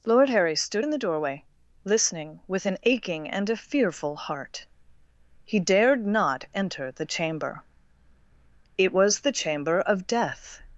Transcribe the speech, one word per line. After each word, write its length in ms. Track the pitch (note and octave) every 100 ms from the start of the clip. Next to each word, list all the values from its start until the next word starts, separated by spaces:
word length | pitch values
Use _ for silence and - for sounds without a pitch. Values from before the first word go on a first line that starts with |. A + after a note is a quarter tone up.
Lord 260 | A3+ A#3 C#4
Harry 260 | A3+ E3+
stood 300 | D3+ - G#3
in 80 | D4
the 80 | D4+
doorway, 460 | G#3+ D#3 D3 C#3+ _ _ _ _
listening 580 | F#3+ A3 - E3+ D#3 D#3+ -
with 200 | F#3 G3+
an 120 | F#3
aching 440 | A#3 B3+ - D#3+ D3+
and 220 | G3 G3+
a 60 | A3+
fearful 580 | - C#4+ G#3 - D3
heart. 500 | D3 - D3 B2+ - - _ - - _ _ _ -
He 140 | - G#3+
dared 480 | F3 F#3+ B3 C4+ G3+
not 380 | G#3+ D#3+ C3 -
enter 380 | G3 F#3+ - C3
the 120 | -
chamber. 580 | D#3 - E3 D#3 C#3 - _ _ _ _ _ _ _ _ _ - _ -
It 160 | F#3
was 280 | F3+ G3+ G3+
the 120 | C#4+
Chamber 480 | - D#3+ D3 C#3+ F3
of 260 | G3+ G3 F#3
Death. 540 | A#3 E3+ - - - -